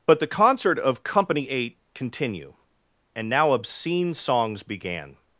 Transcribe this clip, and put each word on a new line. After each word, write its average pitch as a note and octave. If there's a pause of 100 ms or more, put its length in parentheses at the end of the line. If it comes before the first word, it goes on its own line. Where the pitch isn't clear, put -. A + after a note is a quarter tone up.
But D#3
the D#3
concert G#3
of -
Company D#3+
Eight B2+ (160)
continue. A2+ (600)
And A2+
now C#3+
obscene E3+
songs A#2
began. F2 (220)